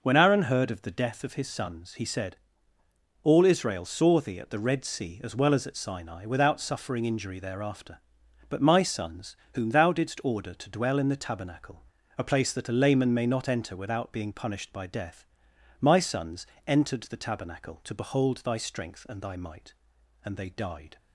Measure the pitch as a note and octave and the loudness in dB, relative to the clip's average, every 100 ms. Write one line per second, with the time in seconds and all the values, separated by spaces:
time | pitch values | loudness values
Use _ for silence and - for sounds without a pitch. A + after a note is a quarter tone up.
0 | C3 C#3 F3+ G3+ C3 B2+ B2+ A2 - F2+ | 6 6 8 6 4 2 0 -4 -8 -4
1 | A#2+ - C3 - C3+ - F2+ E2 F2+ - | -4 -4 -10 -6 -8 -6 -8 -8 -14 -8
2 | A2+ - F#2+ - _ _ _ _ _ _ | -6 -4 -6 -10 _ _ _ _ _ _
3 | _ _ D#3 D#3+ F#3 E3+ A#2+ F#2 F2 - | _ _ 6 8 8 4 0 -4 -6 2
4 | E3 E3 C3 F2+ - A2 A2+ C3+ - - | 4 4 2 -10 -8 -4 0 -2 -4 -8
5 | F2 F#2+ A#2 A#2 C#3+ C#3 - - - F2+ | -10 -10 -8 0 4 4 0 -10 -8 -8
6 | E2 E2+ G#2+ C3 C#3+ - - C3+ - A#2+ | -10 -12 -4 2 2 2 -6 -6 -4 -2
7 | A#2 A2 F#2+ F#2 F#2+ F#2+ G#2 G2 - - | -2 -2 -6 -8 -8 -6 -8 -8 -16 -20
8 | _ _ _ _ - - C#3+ F3+ F3+ - | _ _ _ _ -8 2 6 6 4 -4
9 | E2 E2+ - - _ - A2+ C#3 E3+ E3+ | -6 -10 -16 -20 _ -4 2 6 6 4
10 | D#3+ - C#3 G#2+ F#2+ E2 G2+ G#2 B2 C#3 | -2 -2 -2 -2 -6 -14 -12 -2 0 2
11 | C#3 C#3 - G2+ F#2 E2+ - - - _ | 2 0 -4 -8 -8 -14 -18 -20 -20 _
12 | _ - B2+ C#3 C3 - - A#2 C#3 C3+ | _ -8 0 2 2 -2 -2 4 6 6
13 | B2+ A#2+ A#2+ C3 C3 A#2+ A2 F#2 G2 A2+ | 4 2 2 0 0 -2 -4 -10 -6 -6
14 | A#2+ A2+ G#2 - A#2 G2 - G2 F#2 A#2 | -4 -6 -8 -6 -6 -6 -10 -12 -8 -8
15 | E2+ - _ _ _ _ _ _ C#3 F3+ | -10 -14 _ _ _ _ _ _ 4 4
16 | F3 A#2+ E2 E2+ - _ - C#3+ C#3+ B2+ | 2 -6 -6 -10 -16 _ 0 2 2 -4
17 | - A#2 - G#2+ F2 E2+ - E2 - G#2+ | -8 -10 -8 -8 -8 -12 -14 -16 -12 -10
18 | - C3+ C3+ B2 - A2+ - - E2 - | -4 0 0 -2 -4 -6 -6 -8 -10 -12
19 | - G2+ G2 F#2 F2 D2 - _ _ _ | -14 -10 -10 -8 -10 -14 -20 _ _ _
20 | _ _ G#2 G2+ F#2 F2+ G2 D#2 D#2 - | _ _ -12 -10 -10 -8 -8 -8 -16 -20
21 | _ | _